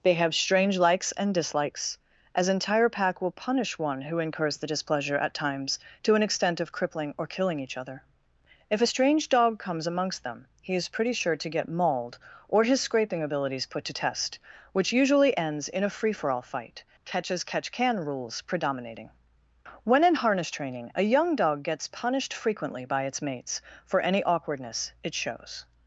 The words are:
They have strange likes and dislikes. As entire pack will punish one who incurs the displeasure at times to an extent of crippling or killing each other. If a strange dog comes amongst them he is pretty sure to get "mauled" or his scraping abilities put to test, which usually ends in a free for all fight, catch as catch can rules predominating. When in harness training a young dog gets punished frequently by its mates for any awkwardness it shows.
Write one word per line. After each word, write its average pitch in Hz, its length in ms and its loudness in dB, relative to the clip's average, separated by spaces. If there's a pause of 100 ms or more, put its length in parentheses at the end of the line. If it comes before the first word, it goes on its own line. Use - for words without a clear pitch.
They 180 120 6
have 165 180 2
strange 190 460 2
likes 175 320 4
and 202 200 -2
dislikes. 151 680 -2 (340)
As 180 160 2
entire 208 400 2
pack 190 320 0
will 180 160 -2
punish 254 400 -2
one 139 240 -2
who 151 160 -4
incurs 156 400 0
the - 80 -6
displeasure 147 520 -2
at - 180 -2
times 139 420 -4 (240)
to 214 140 4
an 214 80 4
extent 185 360 0
of 165 120 -4
crippling 156 480 -4
or 160 80 -4
killing 185 320 -2
each 131 180 -8
other. 131 240 -10 (720)
If 214 100 2
a 233 80 4
strange 294 400 4
dog 233 320 4
comes 165 280 -4
amongst 180 360 -2
them 120 240 -10 (140)
he 185 120 -6
is 180 220 -4
pretty 226 160 0
sure 175 240 0
to 156 140 -8
get 156 180 -2
"mauled" 147 500 0 (300)
or 214 160 6
his 254 160 4
scraping 214 420 0
abilities 139 440 -2
put - 200 -8
to - 80 -8
test, - 460 -4 (340)
which 190 200 0
usually 277 440 4
ends 151 320 -2
in 190 140 -4
a 202 80 0
free 214 240 -2
for 151 160 -4
all 127 140 -2
fight, - 400 -10 (200)
catch - 280 -6
as 180 120 -4
catch - 280 -6
can 247 260 0
rules 139 440 -6
predominating. 127 680 -4 (760)
When 262 200 6
in 359 100 6
harness 202 380 0
training 127 420 -8
a 180 80 -2
young 285 340 4
dog 151 280 0
gets 160 240 -4
punished - 480 -4
frequently 151 500 -4
by 135 200 -2
its 135 140 -6
mates 135 420 -6 (220)
for - 160 0
any 190 220 2
awkwardness 143 680 -2 (100)
it 160 140 -6
shows. - 500 -8 (200)